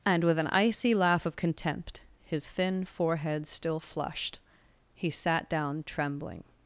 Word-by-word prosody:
And 175 -4 +5
with 165 -1 +4
an 160 - +2
icy 225 +5 +4
laugh 175 -3 +4
of 165 - -2
contempt, 165 -1 -3 0.2
his 155 -4 -4
thin 185 0 0
forehead 160 -4 -1
still 160 0 -2
flushed, - - -4 0.5
he 175 - -3
sat 165 +2 +1
down 155 -1 -1
trembling. 145 -2 -5
165 Hz, 145 wpm, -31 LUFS, 155-185 Hz, 0.5 s, And